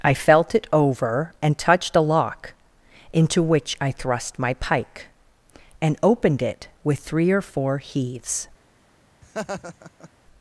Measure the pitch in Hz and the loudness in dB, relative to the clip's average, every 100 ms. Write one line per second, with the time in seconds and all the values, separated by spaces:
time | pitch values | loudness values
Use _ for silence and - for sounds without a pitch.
0 | 147 139 - 156 170 220 - 156 143 127 | 2 2 6 6 4 -2 0 2 2 0
1 | 120 120 165 - 151 147 - 180 - 170 | -2 -2 -6 -2 -2 0 2 2 2 0
2 | 156 156 113 - - - _ _ _ - | 2 0 0 -6 -18 -20 _ _ _ -20
3 | - 165 160 185 165 160 - - 139 - | -4 0 2 2 2 0 0 -6 -6 -4
4 | 131 120 - - 127 131 - 143 - - | -4 -4 -6 -6 -6 -4 -2 -2 -2 -16
5 | - _ _ _ _ - - - 160 147 | -20 _ _ _ _ -20 -20 -4 -2 2
6 | 190 233 190 139 117 - - _ 147 139 | 2 2 0 0 -4 -6 -18 _ -4 -4
7 | - 156 170 196 - 143 135 139 - 147 | -4 0 0 0 -2 -6 -4 -4 -6 -6
8 | 123 123 - - - - _ _ _ _ | -6 -8 -10 -10 -10 -20 _ _ _ _
9 | _ _ - 220 202 196 175 - 202 _ | _ _ -14 -12 -10 -12 -12 -20 -20 _
10 | 170 _ _ _ | -20 _ _ _